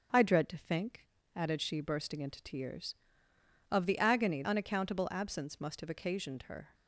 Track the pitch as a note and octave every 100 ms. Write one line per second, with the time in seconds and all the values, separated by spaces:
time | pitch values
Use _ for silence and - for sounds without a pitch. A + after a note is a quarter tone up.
0 | _ B3 G#3+ F3 D#3+ E3 - E3 A3 -
1 | _ _ _ - D#3+ D#3 - D#3 D3+ D3+
2 | - D3+ C#3+ - - C#3 C3 - - -
3 | _ _ _ _ _ _ _ G3+ F3+ -
4 | A3 A#3+ G#3+ D3 D3 G#3 - G3 F#3+ F#3+
5 | F#3 F#3 G3+ - C#3+ - D3 - D#3+ D#3+
6 | F#3 F#3+ D3+ C3 - D2+ C#3+ _